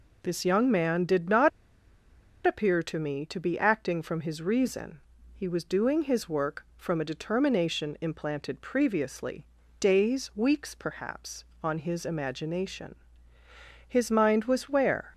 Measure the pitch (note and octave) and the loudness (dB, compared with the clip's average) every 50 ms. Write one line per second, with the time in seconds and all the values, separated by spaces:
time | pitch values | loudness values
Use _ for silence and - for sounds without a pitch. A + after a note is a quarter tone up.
0 | _ _ _ _ - F#3 E3+ - - F3+ F3+ G#3 B3 C4 A3+ F3 E3 E3 E3 F3 | _ _ _ _ -6 -6 -4 0 0 2 4 4 4 4 2 2 2 2 2 0
1 | F3+ E3 F#3+ F3+ E3+ F3 G#3+ A3+ C#4 D#4+ - - _ _ - _ _ - - - | 2 2 2 2 2 2 4 6 4 4 2 0 _ _ -20 _ _ -20 -20 -20
2 | _ - - - - - - - - F4+ - - G#3+ G3 F3+ E3+ D#3+ - - D#3+ | _ -20 -20 -20 -20 -20 -20 0 0 0 0 2 2 2 2 2 0 -2 -4 -4
3 | D#3 C#3+ C#3+ C#3 D3+ - - F#3+ D3+ F3+ E3 - - - A3 - _ - F3 E3 | -4 -4 -4 -6 -8 -8 -8 -4 -2 -2 0 4 4 4 4 4 _ -2 -2 -2
4 | D#3 - E3+ D#3+ C#3 E3 D#3 D#3 D#3+ F#3 A3+ B3+ C4 - - - A2+ - - C#3+ | -2 -4 -4 -4 -4 -6 -6 -4 -2 0 2 2 2 0 -2 -8 -10 -12 -14 -18
5 | - _ - - - - - - G3 F3+ F3 F3 - _ F#3 F#3+ A3 B3+ D4 E4 | -20 _ -20 -20 -20 -20 -10 -8 -6 -4 -2 -4 -2 _ 0 2 2 2 2 0
6 | D4+ C#4 B3+ A3 - - D#3 D3 C#3 C#3+ - - - - - - - - F3 D#3+ | 0 0 0 -2 0 -2 -2 0 0 -2 -4 -8 -18 -18 -20 -10 -4 -2 -2 -2
7 | D#3 D#3 D#3 - - - G#3+ B3 C#4+ D4 B3 F#3 E3+ D#3+ - - D#3+ D3 C#3+ - | -2 -4 -6 -10 -4 -2 0 2 2 4 4 2 2 0 -2 -4 -6 -6 -6 -4
8 | - E3 D#3 - - D3+ D3 D3 - - - - - - - C4+ D4 C4+ G#3 D#3 | -4 -4 -4 -4 -4 -4 -4 -4 -6 -8 -10 -10 -10 -4 0 0 2 2 2 0
9 | C3+ B2+ - - - B2+ - - - - - - - - - - - G3 F#3+ F#3+ | -2 -2 -6 -8 -8 -8 -8 -10 -16 -20 -20 -20 -20 -20 -8 0 2 4 4 4
10 | G3+ A3+ C4 C4+ - - - G3+ A3 C4+ D4+ D4 - - - - - D#3+ - - | 4 2 0 -2 -6 -8 -4 0 2 2 2 0 -2 -16 -16 -8 -8 -8 -8 -8
11 | B2 - - - - - - - - _ - - - D#3+ D#3 D#3+ C#3 E3+ E3+ E3+ | -12 -12 -12 -12 -14 -16 -16 -16 -18 _ -16 -6 -4 -2 -2 -2 -4 -4 -4 -4
12 | - - E3 D#3 C#3 C3 C3+ - D#3 D#3 E3+ F3+ F#3+ F#3+ - - - - - - | -4 -4 -4 -4 -4 -6 -6 -6 -6 -6 -4 -4 -4 -6 -8 -14 -14 -16 -16 -20
13 | - - - - - - - - - - - - - - - - - - - B3 | -20 -20 -20 -20 -20 -20 -20 -20 -20 -20 -20 -20 -20 -20 -20 -20 -18 0 0 0
14 | A#3 - A3 A3 G#3+ G#3+ G#3+ A3 G#3+ A#3+ C4 B3+ - - C#4 C#4 C4 G3 B2+ - | 2 2 2 4 4 4 4 2 2 2 0 0 0 0 0 2 2 2 0 0
15 | - - - | -4 -10 -20